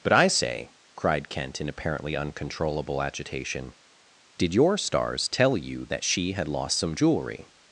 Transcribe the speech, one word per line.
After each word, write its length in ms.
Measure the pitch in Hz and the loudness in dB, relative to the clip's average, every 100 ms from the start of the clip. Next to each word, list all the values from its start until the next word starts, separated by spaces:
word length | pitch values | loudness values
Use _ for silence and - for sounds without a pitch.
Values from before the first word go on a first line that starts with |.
"But 100 | - | 6
I 140 | 110 180 | 6 6
say," 440 | - 60 58 - _ _ | 4 0 -4 -10 _ _
cried 340 | - 87 76 71 | -2 2 2 -2
Kent 320 | - 67 - | -6 -6 -6
in 80 | 76 | -6
apparently 460 | - 85 71 76 | -4 -4 -2 -4
uncontrollable 880 | 76 73 - 71 - 80 76 67 69 | -4 -4 -6 -10 -2 -2 -2 -4 -4
agitation; 720 | 69 - 71 67 64 69 64 - _ _ _ _ _ - | -4 -6 -8 -8 -6 -8 -10 -16 _ _ _ _ _ 0
"did 180 | 87 | 2
your 220 | 98 165 202 | 6 4 4
stars 500 | - 69 58 65 - | 0 0 0 -2 -2
tell 280 | - 131 110 | 2 4 4
you 280 | 65 64 62 | -4 -8 -6
that 160 | 65 | -4
she 300 | - - 90 | -2 0 0
had 160 | 95 78 | -2 -2
lost 300 | 71 69 - | -2 -2 0
some 180 | 87 80 | 0 2
jewelry? 520 | 160 117 62 53 - _ _ | 2 2 -2 -8 -16 _ _